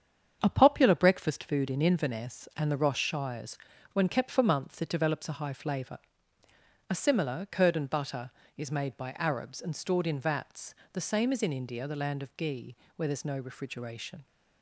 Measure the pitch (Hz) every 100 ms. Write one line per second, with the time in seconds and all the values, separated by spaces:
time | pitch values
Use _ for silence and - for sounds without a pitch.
0 | _ _ _ _ 196 - 277 - 262 170
1 | 180 185 - - - 143 135 131 165 175
2 | 143 110 123 - - - 151 139 151 -
3 | - 151 135 120 - - - - _ 196
4 | 185 - 254 - 233 139 135 - 160 160
5 | 156 156 - 135 147 139 151 139 127 -
6 | _ _ _ _ _ _ _ _ _ 180
7 | - 247 135 135 196 - 180 160 139 151
8 | 135 127 123 _ _ - 143 147 139 -
9 | 127 - 165 127 - - 180 156 - 180
10 | 165 143 156 143 - - - - _ 190
11 | - 214 240 262 190 131 123 120 139 147
12 | 143 143 135 - 160 131 117 - _ -
13 | 156 139 151 139 127 - 135 123 120 117
14 | - - - _ _ _